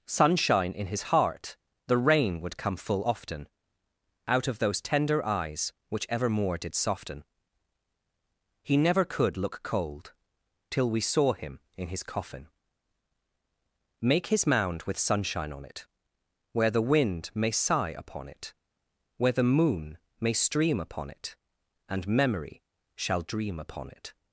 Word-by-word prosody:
Sunshine 150 - +4
in 105 0 -6
his 105 +2 -4
heart, - - +1 0.3
the 125 0 +4
rain 120 - +4
would 90 - -8
come 100 -3 -3
full 100 +1 -2
often 85 -10 -4 0.8
Out 130 +1 +2
of 120 -4 -3
those 105 -1 +1
tender 150 +1 +1
eyes 85 -8 -2 0.2
which 110 0 -4
evermore 110 -7 0
did 85 - -9
soften; 75 - -2 1.4
He 140 - +2
never 175 +5 +4
could - - 0
look - - -5
cold, 75 0 -5 0.6
till 125 -2 +1
we 110 0 0
saw 135 +3 +3
him 75 -9 -12 0.2
in 90 - -6
his 95 +1 -5
coffin: - - -9 1.5
Make 145 +9 +3
his 215 -5 +2
mound 100 - +2
with - - -5
sunshine 95 -7 0
on 70 -1 -12
it, 65 - -14 0.7
Where 110 -1 +3
the 115 0 +1
wind 125 - +2
may 110 +1 +1
sigh - - +2
upon - - -12
it, - - -13 0.6
Where 125 0 +2
the 125 -1 +3
moon 125 - +2 0.2
may 115 0 +1
stream 150 +6 +3
upon - - -8
it, - - -11 0.5
And 95 -1 -4
Memory 110 - 0 0.3
shall 90 - -1
dream 100 -1 -5
upon 75 - -11
it. - - -15
110 Hz, 145 wpm, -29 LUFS, 90-130 Hz, 1.5 s, Sunshine